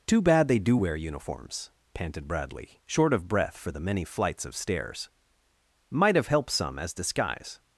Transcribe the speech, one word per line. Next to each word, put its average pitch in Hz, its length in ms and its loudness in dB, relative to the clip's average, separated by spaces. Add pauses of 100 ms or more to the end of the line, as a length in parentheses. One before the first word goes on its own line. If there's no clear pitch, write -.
"Too 226 160 6
bad 160 260 6
they 127 120 4
do 117 160 4
wear 92 220 2
uniforms," 73 720 -8 (240)
panted 80 320 -8
Bradley, 69 600 -6
short 156 260 2
of 87 160 0
breath 98 280 0
for - 160 -8
the 71 80 -8
many 92 240 0
flights 87 400 -2
of 62 120 -10
stairs. - 540 -6 (800)
"Might 190 260 2
have 135 120 2
helped 147 220 2
some 67 280 -4
as 82 160 -6
disguise." - 640 -6 (160)